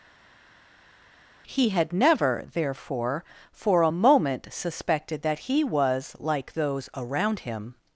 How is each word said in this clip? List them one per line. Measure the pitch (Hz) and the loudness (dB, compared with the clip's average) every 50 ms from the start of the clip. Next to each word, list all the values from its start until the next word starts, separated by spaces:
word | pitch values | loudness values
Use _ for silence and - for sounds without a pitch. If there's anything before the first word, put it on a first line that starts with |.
| _ - - _ _ _ _ _ _ _ - - _ _ - _ _ - - _ - - - - - _ - - - | _ -20 -20 _ _ _ _ _ _ _ -20 -20 _ _ -20 _ _ -20 -20 _ -20 -20 -20 -20 -20 _ -20 -20 -20
He | - - 277 254 220 | -8 0 0 0 2
had | 190 190 160 151 | 2 0 0 0
never, | 170 180 233 311 320 - 156 131 120 85 - - - | 2 4 4 4 4 4 2 0 0 -2 -6 -6 -4
therefore, | 170 156 139 131 - - - 143 123 117 120 139 165 - - - - - _ _ | -2 -2 -2 -4 -6 -8 -6 -4 -2 -2 -2 -2 -4 -6 -12 -20 -20 -20 _ _
for | - - 214 185 175 | -4 0 2 4 4
a | 165 160 | 4 2
moment | 165 175 196 254 294 254 160 139 131 - - - | 2 4 6 6 6 6 4 0 -2 -4 -8 -14
suspected | - - - 170 - - - - 165 147 - - 156 147 | -14 -8 -8 -8 -8 -6 -2 -2 -2 -2 -2 -6 -8 -4
that | 151 156 151 - | -2 -2 -2 -2
he | - - 262 302 311 | -4 -2 0 0 0
was | 240 165 147 139 131 131 135 135 - - - | 0 0 2 2 2 0 -2 -4 -10 -16 -8
like | - 156 151 143 - - | -4 -2 -2 -2 -4 -6
those | - 165 151 143 139 139 131 - - | -4 -2 -2 -2 -2 -4 -6 -8 -10
around | 135 123 120 135 151 196 220 220 - | -10 -6 -4 -2 -2 -2 -2 -2 -4
him. | - 120 113 107 104 120 120 _ _ _ _ | -6 -8 -8 -6 -8 -10 -14 _ _ _ _